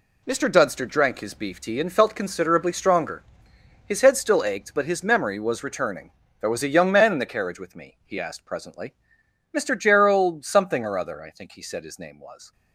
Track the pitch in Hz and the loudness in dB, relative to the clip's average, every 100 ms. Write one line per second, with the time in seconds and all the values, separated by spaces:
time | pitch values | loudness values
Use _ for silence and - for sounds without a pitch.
0 | _ _ - 269 262 175 143 - 127 147 | _ _ -8 -2 4 6 6 0 -4 0
1 | 139 - 104 - 101 92 - 113 175 180 | 0 0 -12 -8 -10 -8 -8 -4 -2 2
2 | 220 - 196 - 160 170 175 - 190 175 | 2 2 -8 -4 0 2 0 -2 2 2
3 | 127 80 _ _ _ _ _ _ _ 202 | 0 -12 _ _ _ _ _ _ _ 4
4 | 262 262 - 185 104 98 - - 139 170 | 4 4 2 2 2 -4 -6 -6 -4 -4
5 | 185 233 120 101 107 117 135 - 123 85 | 0 0 0 -2 -2 -4 -6 -6 -6 -6
6 | - _ _ _ 110 117 139 156 185 196 | -14 _ _ _ -2 -2 2 4 4 4
7 | 220 156 110 117 92 90 92 87 73 _ | 4 2 -4 -4 -6 -8 -16 -16 -20 _
8 | _ 101 82 - _ 90 90 - 117 _ | _ -10 -8 -12 _ -10 -10 -14 -14 _
9 | _ _ _ _ _ 311 285 240 208 202 | _ _ _ _ _ -6 -4 -2 4 4
10 | 202 196 185 160 - 208 185 147 110 98 | 6 4 0 -2 0 0 2 -4 -4 -4
11 | 82 76 78 _ 92 - - 90 80 - | -6 -10 -14 _ -20 -18 -12 -12 -12 -16
12 | 80 73 67 65 - _ _ | -18 -18 -20 -20 -20 _ _